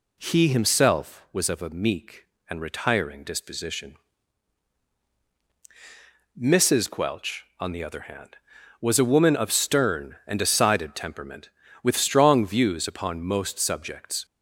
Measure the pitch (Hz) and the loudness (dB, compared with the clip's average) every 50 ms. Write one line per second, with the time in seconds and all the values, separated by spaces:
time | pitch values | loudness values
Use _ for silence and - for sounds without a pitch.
0 | _ _ _ _ - - - 170 165 156 131 123 107 - - - 147 123 87 76 | _ _ _ _ -6 0 4 4 4 4 4 2 0 0 2 4 4 4 4 2
1 | 69 - - - _ _ - 95 - - 87 - 87 80 80 87 101 113 101 82 | -4 -10 -20 -20 _ _ -6 -4 -2 -2 -4 -4 -6 -10 -6 -2 0 0 0 -2
2 | _ - - - _ _ _ _ _ - 85 80 80 80 - - - 123 120 104 | _ -16 -20 -20 _ _ _ _ _ -12 -10 -8 -8 -10 -10 -4 -2 0 0 0
3 | 80 71 71 71 71 - 82 - _ - 82 - 87 82 76 - - 69 76 _ | -2 -4 -10 -14 -12 -10 -10 -10 _ -10 -14 -10 -10 -8 -10 -10 -12 -16 -20 _
4 | _ _ _ _ _ _ _ _ _ _ _ _ _ _ _ _ _ _ _ _ | _ _ _ _ _ _ _ _ _ _ _ _ _ _ _ _ _ _ _ _
5 | _ _ _ _ _ _ _ _ _ _ _ _ _ - _ - - - - - | _ _ _ _ _ _ _ _ _ _ _ _ _ -20 _ -20 -20 -20 -20 -20
6 | - - _ _ _ _ _ - 120 131 165 180 - - 156 120 98 - - - | -20 -20 _ _ _ _ _ -2 2 4 4 4 4 4 4 2 2 -2 -4 -4
7 | 82 69 71 - - - - - - _ _ _ 87 92 87 85 80 76 76 73 | -4 -4 -6 -8 -10 -10 -10 -10 -16 _ _ _ -8 -6 -6 -6 -8 -8 -10 -12
8 | - - 76 71 67 _ - - _ _ - - - - _ _ - 117 113 - | -14 -14 -18 -18 -20 _ -20 -20 _ _ -20 -20 -20 -20 _ _ -2 0 2 2
9 | 131 120 131 151 165 165 147 - 110 - - - - - 151 143 131 107 85 73 | 4 4 6 6 6 6 4 2 0 -2 0 -2 0 2 2 2 2 2 -2 -4
10 | 69 67 64 - _ - 104 98 98 - - - 123 107 107 95 82 73 - - | -8 -12 -18 -20 _ -8 -4 -2 -2 0 2 4 4 4 4 2 -2 -6 -10 -10
11 | - 82 76 - 71 69 67 71 - - _ _ _ - - - - 123 - - | -10 -10 -10 -12 -14 -14 -14 -16 -18 -20 _ _ _ -20 -20 -2 -2 -2 0 0
12 | - - - 139 143 151 143 123 107 90 98 120 127 104 87 80 - - - - | -2 2 4 6 6 8 6 4 2 0 0 2 2 2 0 -2 -6 -8 -8 -6
13 | 98 92 85 82 82 92 101 101 95 - - - - - 92 73 73 - 73 - | -6 -6 -6 -6 -4 -2 -2 -2 -2 -4 -6 -4 -4 -4 -4 -6 -8 -14 -14 -14
14 | - _ - - - _ _ _ | -12 _ -10 -10 -10 _ _ _